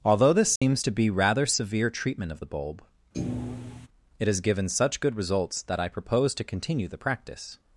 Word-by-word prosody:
Although 120 Hz, +8 st, +6 dB
this 220 Hz, +3 st, +5 dB
seems 130 Hz, -1 st, +3 dB
to -, -, 0 dB
be 110 Hz, -2 st, +2 dB
rather 100 Hz, +8 st, +3 dB
severe 110 Hz, -2 st, +1 dB
treatment 105 Hz, -8 st, -5 dB
of 75 Hz, -, -13 dB
the -, -, -11 dB
bulb, 75 Hz, +1 st, -8 dB, 1.4 s
it 110 Hz, -, -2 dB
has 100 Hz, -3 st, +2 dB
given 100 Hz, -1 st, 0 dB
such 140 Hz, +9 st, +1 dB
good 145 Hz, -5 st, +1 dB
results 95 Hz, -3 st, -2 dB
that 90 Hz, -1 st, -4 dB
I 90 Hz, -, -1 dB
propose 120 Hz, +9 st, 0 dB
to 115 Hz, -, -4 dB
continue 105 Hz, -, -4 dB
the -, -, -12 dB
practice." -, -, -6 dB
105 Hz, 185 wpm, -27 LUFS, 95-130 Hz, 1.4 s, Although